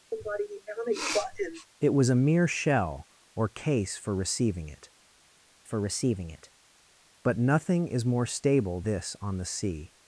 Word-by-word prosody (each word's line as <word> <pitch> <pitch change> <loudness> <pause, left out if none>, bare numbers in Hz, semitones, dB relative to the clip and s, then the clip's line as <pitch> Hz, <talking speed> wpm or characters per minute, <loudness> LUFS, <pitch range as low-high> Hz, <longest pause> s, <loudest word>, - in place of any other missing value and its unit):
It 145 0 +4
was 135 -2 +6
a 130 - +5
mere 160 +7 +5
shell, 110 - +1 0.3
or 110 0 +1
case 110 - -1
for 105 -2 -4
receiving 95 -2 0
it 75 - -18 0.7
for 110 - -4
receiving 100 -2 -1
it; 80 - -18 0.7
but - - +2
nothing 160 +7 +3
is 125 -3 -1
more 120 0 +2
stable 115 -10 +1
this 105 -3 -3
on 100 -2 -5
the 90 - -6
sea. 90 -5 -5
110 Hz, 130 wpm, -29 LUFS, 95-135 Hz, 0.7 s, was